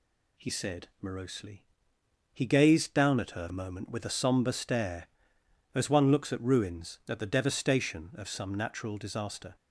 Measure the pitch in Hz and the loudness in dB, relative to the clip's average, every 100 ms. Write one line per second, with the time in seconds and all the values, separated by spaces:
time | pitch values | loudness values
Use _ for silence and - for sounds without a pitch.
0 | _ _ _ _ 127 - 104 87 - _ | _ _ _ _ -8 -6 -6 -8 -12 _
1 | 98 92 90 - 104 98 _ _ _ _ | -10 -8 -10 -12 -14 -20 _ _ _ _
2 | _ _ _ - 135 143 156 160 - 151 | _ _ _ -6 2 8 8 6 4 2
3 | 143 131 92 92 85 92 92 90 - 113 | 4 2 0 -8 -6 -6 -6 -8 -8 -8
4 | 113 - 131 127 123 - - 120 98 87 | -4 -2 2 2 2 -2 -2 -2 -2 -6
5 | - _ _ _ _ _ _ 131 120 143 | -12 _ _ _ _ _ _ -4 2 4
6 | 139 147 - - 117 131 95 85 87 - | 6 4 0 -4 2 4 2 -4 -12 -14
7 | - 117 107 131 127 - - 135 - 85 | -10 -6 -2 0 0 0 2 2 0 -8
8 | 85 - 98 - 98 101 113 - 113 104 | -12 -12 -10 -8 -6 -4 -4 -6 -8 -8
9 | 104 110 104 - 90 - _ | -6 -6 -6 -10 -16 -18 _